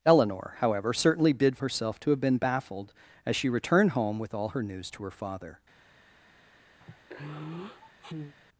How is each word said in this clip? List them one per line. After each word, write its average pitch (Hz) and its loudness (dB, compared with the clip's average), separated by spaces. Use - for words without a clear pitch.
Eleanor, 113 4
however, 110 0
certainly 160 4
did 135 2
herself 113 -4
to - 0
have 143 2
been 131 2
baffled 113 -4
as 117 0
she - -2
returned 165 4
home 107 -2
with 110 -8
all 107 -4
her 127 -6
news 95 -10
to - -12
her 95 -8
father. 92 -12